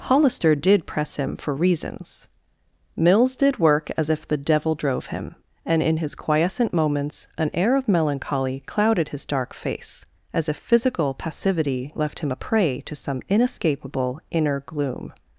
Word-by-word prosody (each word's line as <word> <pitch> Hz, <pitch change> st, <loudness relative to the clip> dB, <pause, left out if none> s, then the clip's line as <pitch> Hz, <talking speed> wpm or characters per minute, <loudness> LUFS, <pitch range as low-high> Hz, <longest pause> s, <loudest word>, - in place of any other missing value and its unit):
Hollister 255 Hz, -, +4 dB
did 185 Hz, +4 st, +4 dB
press 150 Hz, -1 st, -3 dB
him 135 Hz, -2 st, -3 dB
for 145 Hz, -, -3 dB
reasons. 175 Hz, +2 st, -2 dB, 0.7 s
Mills 215 Hz, +10 st, +5 dB
did 275 Hz, 0 st, +2 dB
work 155 Hz, -2 st, +4 dB
as 155 Hz, -1 st, 0 dB
if 155 Hz, -1 st, -1 dB
the 150 Hz, -, 0 dB
devil 155 Hz, +2 st, +1 dB
drove 140 Hz, -4 st, -2 dB
him, -, -, -7 dB, 0.3 s
and 165 Hz, -1 st, +2 dB
in 160 Hz, 0 st, +2 dB
his 155 Hz, -2 st, -3 dB
quiescent 175 Hz, +10 st, +1 dB
moments 150 Hz, -3 st, -1 dB
an 155 Hz, -2 st, 0 dB
air 205 Hz, +10 st, +3 dB
of 270 Hz, -1 st, -1 dB
melancholy 140 Hz, -6 st, 0 dB
clouded 210 Hz, -7 st, +1 dB
his 145 Hz, 0 st, -3 dB
dark 135 Hz, -3 st, -3 dB
face -, -, -6 dB, 0.3 s
as 165 Hz, -1 st, 0 dB
if 150 Hz, -1 st, -1 dB
physical 230 Hz, -, +2 dB
passivity 150 Hz, -4 st, -2 dB
left 150 Hz, -1 st, -2 dB
him 150 Hz, -5 st, -2 dB
a 130 Hz, -, -2 dB
prey 175 Hz, -, 0 dB
to 150 Hz, -, -7 dB
some 135 Hz, -2 st, -3 dB
inescapable 145 Hz, -, 0 dB
inner 150 Hz, -4 st, 0 dB
gloom. 145 Hz, -5 st, -5 dB
155 Hz, 160 wpm, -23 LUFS, 145-180 Hz, 0.7 s, Mills